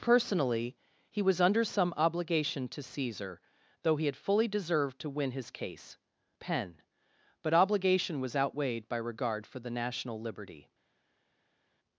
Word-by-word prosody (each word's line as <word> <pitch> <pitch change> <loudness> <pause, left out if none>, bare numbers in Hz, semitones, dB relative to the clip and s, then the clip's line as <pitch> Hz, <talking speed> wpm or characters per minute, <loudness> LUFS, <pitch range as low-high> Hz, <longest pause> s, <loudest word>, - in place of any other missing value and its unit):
Personally, 145 - +3 0.3
he 210 - -2
was 190 -2 +3
under 200 +6 +6
some 185 -5 +1
obligation 160 -4 +1
to 145 - -7
Caesar, 115 - -5 0.4
though 160 -1 +4
he 155 0 0
had 140 -1 -1
fully 210 +7 +3
deserved 160 - 0
to 150 - -5
win 140 -2 -1
his 130 -2 -7
case; - - -9 0.4
penn 85 -3 -3 0.6
but 155 - 0
obligation 185 -3 +4
was 130 -1 -4
outweighed 135 -5 0
by 120 - -2
regard 115 -2 -3
for 130 - -10
the 125 0 -8
national 120 -1 -3
liberty. 105 -9 -9
140 Hz, 140 wpm, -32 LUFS, 120-175 Hz, 0.6 s, under